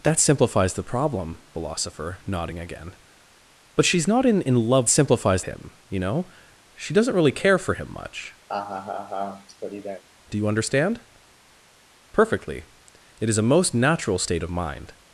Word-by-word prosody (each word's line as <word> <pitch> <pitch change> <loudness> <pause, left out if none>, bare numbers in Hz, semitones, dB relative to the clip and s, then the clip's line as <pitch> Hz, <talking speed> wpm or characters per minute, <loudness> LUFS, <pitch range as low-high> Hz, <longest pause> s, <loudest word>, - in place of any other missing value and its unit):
"That 155 +1 +3
simplifies 115 - +4
the 100 -2 -8
problem," 95 - -4
philosopher, 90 +2 -6
nodding 85 -3 -6
again. 85 -1 -14 0.8
"But - - +4
she's 175 -2 +3
not 250 +5 +3
in 210 -8 +4
in 130 -4 +1
love 120 0 +4
simplifies 110 - +4
him, - - -12 0.2
you 95 - -5
know. 150 - -3 0.5
She - - -9
doesn't 230 +5 +3
really 155 -7 +4
care 195 +5 +4
for - - -3
him - - -11
much. - - -12 2.0
Do 105 - -5
you 105 0 -1
understand?" 135 - 0 1.1
"Perfectly. - - 0 0.6
It 110 - -1
is 110 - +2
a 110 +5 +3
most 180 +3 +5
natural 135 - +1
state 90 -2 -1
of 85 - -7
mind." 85 -5 -8
120 Hz, 145 wpm, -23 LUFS, -, 2.0 s, most